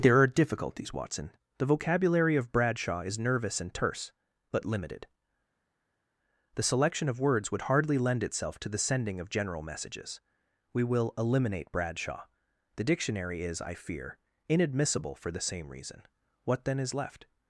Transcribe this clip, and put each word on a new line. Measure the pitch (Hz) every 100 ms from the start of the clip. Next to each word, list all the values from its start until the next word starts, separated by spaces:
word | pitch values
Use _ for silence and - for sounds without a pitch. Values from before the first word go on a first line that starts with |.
"There | 127 127
are | 135
difficulties, | 147 151 - - - -
Watson. | 69 - - 73 _ _ _
The | 135
vocabulary | 151 - 180 185 170 165 147
of | 123
Bradshaw | 120 120 113 - 87
is | 90 110
nervous | 117 127 117 -
and | 87
terse, | - 120 - - _ _ _ _
but | -
limited. | - 107 80 - - _ _ _ _ _ _ _ _ _ _ _ _ _ _ -
The |
selection | - 127 151 - 151
of | 120
words | 139 117 107
would | 101
hardly | - 139 151 143
lend | 123 123
itself | 101 - 80 -
to | 104
the | 104
sending | - 131 110 92
of | 82
general | 107 101 82
messages. | 78 78 - - - - _ _ _ _ _
We | 120
will | 120 120 117 -
eliminate | 117 135 120 92 -
Bradshaw. | 90 85 82 - 67 - _ _ _ _ -
The |
dictionary | 110 170 - 107 90 87
is, | 87 82
I | -
fear, | 87 - 73 64 - _ _ -
inadmissible | 160 165 131 147 - 76 67
for | 87
the | 85
same | - 90 73
reason. | 67 69 - - _ _ _
What | - 127 -
then | 135
is | 127
left?" | 139 135 - - _